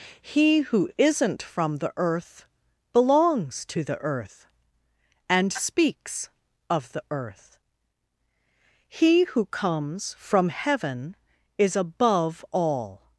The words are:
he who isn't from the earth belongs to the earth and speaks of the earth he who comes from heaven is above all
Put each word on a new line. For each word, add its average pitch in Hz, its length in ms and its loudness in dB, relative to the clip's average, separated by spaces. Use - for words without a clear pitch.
he 311 380 2
who 226 380 0
isn't 262 440 2
from 156 360 -4
the 151 200 -4
earth 170 480 -4
belongs 262 720 2
to - 180 -6
the 139 140 -4
earth 131 500 -6
and 185 240 2
speaks - 800 -2
of 156 220 -2
the - 200 -10
earth 127 480 -10
he 330 360 4
who 233 220 0
comes 160 720 -4
from 180 320 2
heaven 151 680 -6
is 196 180 2
above 175 760 0
all 131 520 -4